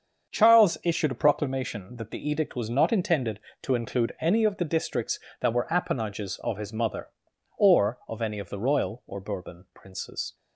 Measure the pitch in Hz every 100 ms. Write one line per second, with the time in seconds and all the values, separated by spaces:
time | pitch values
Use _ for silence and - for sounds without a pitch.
0 | _ _ _ - 226 226 196 - 175 -
1 | 151 123 - - 135 135 127 113 92 117
2 | 110 110 143 147 147 123 110 123 156 214
3 | - 156 117 104 - _ - 123 113 127
4 | 113 - 160 220 214 185 156 160 - 165
5 | 151 - - - 120 120 - 175 - 135
6 | 110 101 101 - - 104 101 107 113 95
7 | - _ _ _ _ - 202 147 104 123
8 | - 110 113 104 95 101 120 143 95 117
9 | - 98 98 95 90 87 - - 101 92
10 | - - - _ _